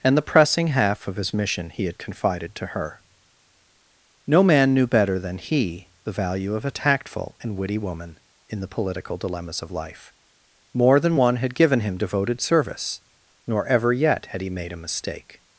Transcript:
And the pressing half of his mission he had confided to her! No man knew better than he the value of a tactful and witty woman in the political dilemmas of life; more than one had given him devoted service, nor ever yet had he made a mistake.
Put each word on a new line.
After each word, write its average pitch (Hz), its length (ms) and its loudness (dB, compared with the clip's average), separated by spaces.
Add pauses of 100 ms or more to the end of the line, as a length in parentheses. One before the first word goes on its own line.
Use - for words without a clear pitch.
And 135 140 4
the 151 60 2
pressing 165 440 4
half 110 400 0
of 95 100 -6
his 98 160 -2
mission 101 360 -2
he 101 160 -4
had 85 140 -6
confided 90 560 -4
to 95 120 -8
her! 80 340 -8 (1200)
No 160 180 6
man 139 300 4
knew 131 140 4
better 98 320 2
than 90 180 -6
he 92 520 -4 (140)
the 110 80 -6
value 95 440 -2
of 107 100 -6
a 113 60 -4
tactful - 720 -4
and 110 140 -6
witty 95 220 -4
woman 85 420 -8 (300)
in 107 100 -6
the 95 80 -6
political 92 500 -4
dilemmas 87 440 -6
of 82 80 -12
life; 80 420 -10 (640)
more 127 260 6
than 165 200 2
one 123 180 4
had 123 180 -2
given 139 280 4
him 95 160 -2
devoted 104 420 -2
service, - 600 -2 (440)
nor 107 200 0
ever 120 260 2
yet 131 360 0
had 95 120 -8
he 95 100 -4
made 87 220 -6
a 85 60 -10
mistake. - 640 -8 (160)